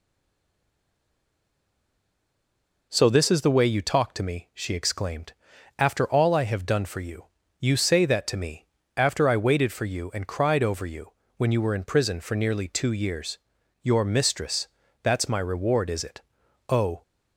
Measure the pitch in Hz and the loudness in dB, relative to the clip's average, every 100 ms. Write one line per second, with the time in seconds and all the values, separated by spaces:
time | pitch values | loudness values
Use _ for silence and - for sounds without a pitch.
0 | _ _ _ _ _ _ _ _ _ _ | _ _ _ _ _ _ _ _ _ _
1 | _ _ _ _ _ _ _ _ _ _ | _ _ _ _ _ _ _ _ _ _
2 | _ _ _ _ _ _ _ _ _ - | _ _ _ _ _ _ _ _ _ 4
3 | 123 127 156 175 147 131 120 107 - 139 | 6 6 4 2 4 4 2 0 0 0
4 | 120 - 92 87 - - - 90 - - | -2 -4 -6 -6 -12 -12 -6 -4 -4 -4
5 | 92 80 82 _ _ - - - 139 - | -6 -6 -12 _ _ -20 -20 -2 -2 0
6 | 131 139 165 165 113 107 90 107 95 98 | 0 2 4 2 0 -4 -2 -2 -2 -8
7 | 87 80 - _ _ _ 127 135 - 175 | -10 -12 -18 _ _ _ 0 0 4 4
8 | 170 110 - 98 85 76 _ _ _ - | 4 0 -2 -6 -6 -8 _ _ _ 0
9 | 135 - 143 113 113 147 127 - 107 92 | 0 2 2 2 2 2 0 -2 -6 -6
10 | 87 107 95 - 143 151 113 95 92 80 | -6 -8 -10 -2 0 2 0 -2 -6 -10
11 | 76 _ _ _ 120 117 110 101 92 151 | -14 _ _ _ 0 2 0 -2 0 0
12 | 131 85 - 107 110 104 95 - 127 107 | 2 -4 -4 -2 0 -2 -4 -2 -2 0
13 | 101 82 - - _ _ _ _ 123 113 | -2 -4 -8 -12 _ _ _ _ 0 2
14 | 101 113 - - 76 - - _ _ _ | 2 2 0 -2 -6 -6 -8 _ _ _
15 | 117 123 - 107 90 90 101 123 87 82 | 0 0 0 -2 -2 -2 2 2 0 -4
16 | 82 - _ _ _ _ - 127 98 85 | -8 -14 _ _ _ _ -2 0 0 -4
17 | _ _ _ | _ _ _